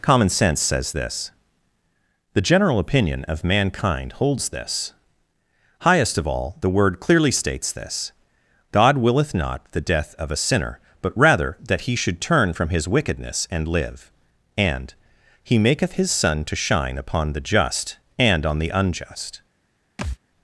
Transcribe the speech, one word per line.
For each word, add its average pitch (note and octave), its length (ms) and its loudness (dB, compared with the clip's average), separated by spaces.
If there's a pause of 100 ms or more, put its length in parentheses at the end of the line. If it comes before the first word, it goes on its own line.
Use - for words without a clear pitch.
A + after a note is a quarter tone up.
Common A#2+ 280 4
sense E2+ 300 2
says - 340 -2
this; - 380 -8 (1000)
the G2+ 80 2
general D#3+ 380 4
opinion E2+ 480 0
of D#2 180 -4
mankind F2+ 720 0
holds C3+ 340 -2
this; - 460 -8 (880)
highest E3+ 360 2
of D#2 100 -2
all, C2 360 -4
the F#2+ 80 2
Word F#2+ 300 2
clearly D#3+ 300 4
states - 400 -4
this: - 440 -10 (580)
"God A#2+ 240 6
willeth C3 380 2
not C#2 380 -4
the D#2+ 100 -2
death D2+ 360 -2
of D2 140 -6
a C#2+ 60 -4
sinner, C2+ 420 -2 (220)
but F#2 140 -2
rather A2+ 440 4
that - 220 -2
he B2 140 -2
should F2+ 260 -4
turn A#2 320 2
from E2 180 -2
his E2 180 -2
wickedness D#2+ 640 -2
and D#2+ 160 -2
live;" C#2 440 -4 (440)
and, C2+ 380 -2 (500)
"He A#2+ 140 2
maketh B2+ 360 2
His F#3 180 -2
sun D#2 340 0
to - 100 -6
shine C2+ 440 -2
upon D2+ 340 -2
the D2 80 -4
just - 560 -2 (220)
and F#2+ 260 2
on D2+ 140 0
the D#2+ 100 0
unjust." - 720 -4 (1040)